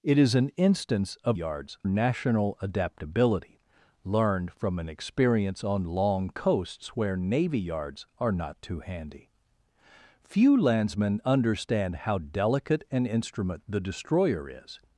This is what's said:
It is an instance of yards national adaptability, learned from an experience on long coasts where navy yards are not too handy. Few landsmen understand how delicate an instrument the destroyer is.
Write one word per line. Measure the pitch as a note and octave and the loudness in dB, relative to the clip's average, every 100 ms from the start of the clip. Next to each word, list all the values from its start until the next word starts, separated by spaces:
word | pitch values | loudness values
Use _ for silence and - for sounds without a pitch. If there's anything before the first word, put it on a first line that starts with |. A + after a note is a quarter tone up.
It | D3+ C#3+ | 4 6
is | C3+ | 6
an | B2 C#3 - | 4 2 4
instance | F#3+ F#3+ - G#2 G2 - | 4 4 2 0 0 -2
of | - | -2
yards | G2+ E2 D2+ D2 - G2 | 0 -2 -6 -10 -6 -2
national | G2 A#2+ B2 C3 A2+ G#2 - | 0 0 0 0 2 0 -2
adaptability, | G2 F#2+ F2 - D#2 G2 A#2+ G2 - _ _ _ _ _ | -4 -2 -4 -6 -6 2 2 2 -4 _ _ _ _ _
learned | F#2+ G#2+ A2 F#2+ F2 | -2 0 2 0 -4
from | - G2+ F2+ | -4 -4 -4
an | D#2+ | -6
experience | D#2 - - B2+ A2+ G2 F2+ | -10 -8 2 2 4 0 -4
on | G2+ G2+ | -4 -2
long | E2+ F2+ G2+ F#2+ F#2+ | -2 0 0 0 -4
coasts | - F#3+ C3 E2+ - - | -2 0 0 -2 -12 -10
where | - G#2 F#2 | -4 -2 0
navy | F2+ B2+ F3 C#3 | 0 0 0 -2
yards | E2+ D#2+ D2 C#2+ - _ | -4 -6 -8 -12 -20 _
are | A#2+ | -2
not | F2+ D#2 D2 | -2 -4 -10
too | - E2+ | -10 -10
handy. | - F2+ D2+ - _ _ _ _ _ _ _ - - _ | -8 -10 -12 -16 _ _ _ _ _ _ _ -20 -20 _
Few | _ G3 C4+ | _ 4 6
landsmen | C#4 C#3+ A2+ G#2+ G2+ G#2 G#2 | 6 4 4 2 0 0 0
understand | B2+ C3+ A2+ G#2+ - A2 F#2 | 2 2 2 0 -2 -2 -2
how | E2 - G2+ | -4 -4 -4
delicate | D2 G2 G#2 C3+ - D#3 - | -4 -2 0 0 0 -4 -2
an | B2+ B2 | -2 0
instrument | A2+ - - F#2 E2+ - | -2 -2 -4 -4 -6 -6
the | G2+ | -4
destroyer | F#2+ - - D#3+ F#3+ F2 C#2 | -4 -8 -2 0 2 -2 -6
is. | C2 - - _ | -14 -18 -20 _